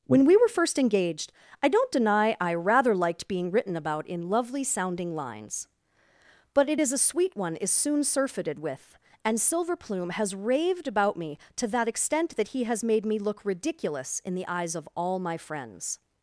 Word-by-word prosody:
When 270 +1 +7
we 345 +6 +9
were 470 +3 +8
first 345 -9 +1
engaged, 190 - +1 0.3
I 280 - +6
don't 475 +10 +3
deny 215 -3 +3
I 175 -1 0
rather 220 +7 +4
liked 170 -2 -1
being 180 -2 -3
written 185 -1 0
about 155 -1 -4
in 175 -1 -7
lovely 245 +6 -1
sounding 185 -8 -2
lines 115 -8 -7 0.9
but 280 0 +5
it 305 +1 +1
is 300 -4 +3
a 275 - -1
sweet 355 +8 +3
one 170 -5 -4
is 200 - -2
soon 290 +5 +4
surfeited 260 - 0
with, 150 -3 -9 0.3
and 220 +1 +1
Silverplume 285 - 0
has 210 -2 -2
raved 275 - -1
about 210 -5 +2
me 155 -4 -8 0.2
to 245 - -2
that 235 +1 0
extent 305 +8 0
that 215 -2 0
he 255 +2 -3
has 235 -2 -2
made 220 -1 +2
me 215 0 0
look 210 0 -5
ridiculous 190 - -4
in 185 - -5
the 185 0 -6
eyes 175 -1 -3
of 165 -3 -9
all 180 +2 -2
my 170 -2 -4
friends. 150 -8 -8
210 Hz, 190 wpm, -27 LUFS, 175-270 Hz, 0.9 s, we